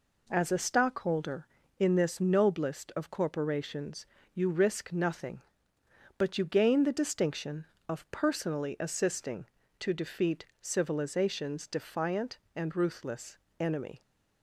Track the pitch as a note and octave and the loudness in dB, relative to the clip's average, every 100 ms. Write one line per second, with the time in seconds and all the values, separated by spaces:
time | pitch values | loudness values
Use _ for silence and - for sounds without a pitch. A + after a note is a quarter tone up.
0 | _ _ _ G3 E3+ F3+ - B3 B3+ B3+ | _ _ _ 0 2 0 2 2 2 0
1 | F3+ D#3+ D3+ C#3 - _ _ _ F#3+ F3+ | -2 -2 -2 -8 -10 _ _ _ 4 6
2 | E3+ - F#3 F#3+ G#3 E3 C#3+ C#3+ - - | 4 2 4 6 4 4 -4 -4 -8 -8
3 | D#3 - E3 - D3+ D3 - D3 C#3+ D#3 | -8 -2 -2 0 -2 -2 -4 -8 -8 -12
4 | - _ _ - F#3 E3 G3+ - - F3 | -18 _ _ -2 0 4 2 2 -6 0
5 | F3 E3 B2+ B2+ _ _ _ _ _ _ | 0 -2 -10 -10 _ _ _ _ _ _
6 | - _ F#3+ - F3 G3 A3 C#4 C#4+ C#4 | -20 _ 0 0 2 6 6 6 4 2
7 | D4 - E3 - C#3+ D3+ D#3+ _ - D#3+ | -2 0 0 0 -8 -10 -12 _ -8 -8
8 | - - D4+ - F3 D3+ C#3+ - E3 - | -8 -2 0 0 -4 -2 -4 -4 -6 0
9 | - - C#3 G#2+ - _ _ _ - E3 | 0 0 -8 -8 -12 _ _ _ -4 -2
10 | D#3+ - F3 D#3+ - _ - - D#3+ D3+ | -6 0 0 0 -8 _ -4 -2 0 -2
11 | D3 F3+ F#3+ - C#3+ D3 - D#3+ - - | -2 0 0 -2 -6 -6 -6 -6 -4 -4
12 | E3 F#3+ B3 - _ - E3 F3 F3 - | -2 -2 -4 -10 _ -6 -4 0 0 -2
13 | C3+ A#2+ - - _ _ E3 D#3 A#2 - | -8 -8 -12 -20 _ _ -2 -2 -4 -12
14 | _ _ _ _ | _ _ _ _